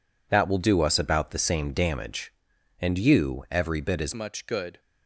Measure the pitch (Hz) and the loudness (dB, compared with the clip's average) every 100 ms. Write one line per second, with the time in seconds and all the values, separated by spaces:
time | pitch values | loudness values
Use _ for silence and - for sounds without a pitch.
0 | _ _ _ 104 87 98 110 92 76 92 | _ _ _ 2 2 2 4 4 4 0
1 | 82 80 - - - 82 73 69 87 69 | 0 0 0 -4 -2 0 -2 -2 -2 -2
2 | 55 - - _ _ _ _ _ 90 90 | -8 -12 -14 _ _ _ _ _ -2 2
3 | 117 135 69 65 - 85 82 78 71 87 | 4 4 2 -6 -4 -4 -2 -4 -2 -2
4 | 76 117 104 - - 110 90 - _ _ | -4 -6 -8 -12 -6 -6 -6 -14 _ _